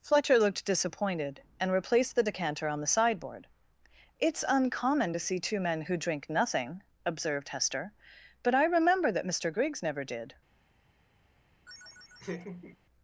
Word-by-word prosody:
Fletcher 290 -4 +5
looked 205 -3 +2
disappointed, 180 -6 -1 0.2
and 185 0 0
replaced 235 +7 +2
the 240 - +5
decanter 160 -8 -3
on 150 0 -3
the 150 - -6
sideboard. 225 -1 +1 0.7
"It's 320 - 0
uncommon 260 - +2
to 170 - -3
see 180 +2 -2
two 205 +5 -2
men 170 -3 -1
who 180 +3 -2
drink 160 -3 -4
nothing," 170 - -1 0.2
observed 155 -5 -3
Hester. 135 +7 -1 0.5
"But 245 -1 +2
I 275 +3 +6
remember 345 0 +4
that - - -2
Mister 175 -2 -1
Griggs 295 - -1
never 150 -4 -3
did." 115 -3 -9
185 Hz, 135 wpm, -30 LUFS, 155-245 Hz, 0.7 s, I